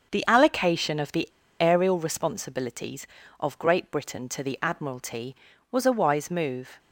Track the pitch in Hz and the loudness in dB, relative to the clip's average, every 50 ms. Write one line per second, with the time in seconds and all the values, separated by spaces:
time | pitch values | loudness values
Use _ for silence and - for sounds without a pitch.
0 | _ _ - 208 - - 226 247 294 311 - - - 180 170 156 - - 151 151 | _ _ -4 -2 2 4 6 6 6 6 4 2 2 2 2 2 -2 -4 -2 -4
1 | 147 - - 165 - - _ _ _ _ _ _ 170 165 175 175 185 190 185 175 | -4 -2 -2 -4 -4 -4 _ _ _ _ _ _ 4 6 6 6 4 2 2 0
2 | 156 156 - - - 156 139 - - 151 131 131 131 120 _ - - - 131 135 | -2 -4 -4 -2 -4 -4 -4 -6 -12 -8 -6 -6 -6 -6 _ -10 -10 -10 -10 -12
3 | - _ - - - - - _ - 143 - _ 151 165 175 180 - _ - 147 | -14 _ -20 -20 -20 -20 -10 _ -6 -6 -6 _ 2 2 2 2 0 _ -6 -6
4 | - - - - 127 127 - - 135 135 - - - 165 175 - 156 139 127 123 | -6 -6 -10 -10 -8 -8 -8 -6 -6 -6 -4 -2 -2 -4 -2 -4 -6 -8 -8 -8
5 | - - - 117 120 131 131 _ - - _ _ _ _ - 254 247 262 247 220 | -10 -10 -10 -8 -10 -10 -12 _ -20 -20 _ _ _ _ -4 0 2 2 2 4
6 | 180 147 147 151 - - 175 175 160 139 127 127 127 - - - _ _ | 2 2 2 2 -2 -4 -4 -2 -2 -2 -4 -6 -10 -14 -20 -20 _ _